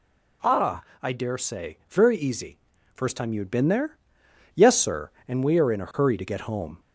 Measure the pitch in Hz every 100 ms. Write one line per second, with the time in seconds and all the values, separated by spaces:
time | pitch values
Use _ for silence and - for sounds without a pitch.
0 | _ _ _ _ 226 269 165 85 - -
1 | 131 127 123 127 - 101 85 - _ -
2 | 233 214 139 117 85 - _ _ _ -
3 | 127 - 117 110 98 120 147 214 302 _
4 | _ _ _ _ _ - 233 247 - 76
5 | 76 _ - 127 135 170 135 104 92 -
6 | 139 101 95 98 - 107 80 85 _